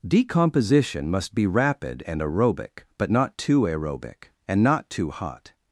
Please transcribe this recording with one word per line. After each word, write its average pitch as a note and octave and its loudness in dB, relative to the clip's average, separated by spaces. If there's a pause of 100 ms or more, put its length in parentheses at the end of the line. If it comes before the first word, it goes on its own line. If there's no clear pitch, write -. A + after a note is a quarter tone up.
Decomposition C#3 2
must F#2+ -4
be G#2+ 2
rapid F#2+ -2
and D#2 -6
aerobic, D#2+ -2 (140)
but G2 -2
not B2 0
too C#3+ 2
aerobic. D2+ -6 (160)
And G2 2
not C#3+ 2
too E2+ -4
hot. C#2+ -12 (200)